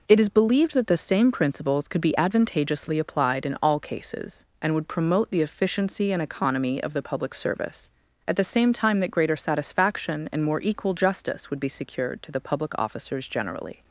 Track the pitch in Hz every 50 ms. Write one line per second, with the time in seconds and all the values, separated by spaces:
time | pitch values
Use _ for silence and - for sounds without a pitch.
0 | _ - 208 214 220 202 _ 220 220 220 247 277 320 320 - 262 226 - 180 165
1 | - - 190 196 233 254 240 - 160 143 139 - 160 139 139 143 143 - - 175
2 | 156 160 - - 165 190 202 226 226 - - 151 147 - 151 - - - 156 156
3 | 151 - - 151 139 123 131 135 131 139 139 - - 151 151 151 - - 120 -
4 | - - - - - - - - _ _ _ _ - 156 156 156 156 - - 175
5 | 165 165 175 196 220 - 208 175 156 151 - - 190 190 - - 196 190 - -
6 | 202 196 190 175 156 - - - - 135 131 131 131 127 131 131 - 147 147 147
7 | - - 143 131 139 131 - - - - - - - - - - - _ _ _
8 | _ _ _ _ _ - 180 196 190 - - 233 240 240 233 - - 220 214 196
9 | 185 - - 175 160 160 156 - - - 151 147 147 - - - 185 208 - -
10 | - - 156 151 156 - - 156 151 151 151 - - 214 208 - - 196 185 -
11 | 190 185 196 - - - - - - - 143 139 139 135 - - 139 - - -
12 | 127 123 - - - - 147 135 - - 143 143 156 - - - 110 110 - 110
13 | - - - 135 131 - - 123 107 90 - - - 82 - _ _ _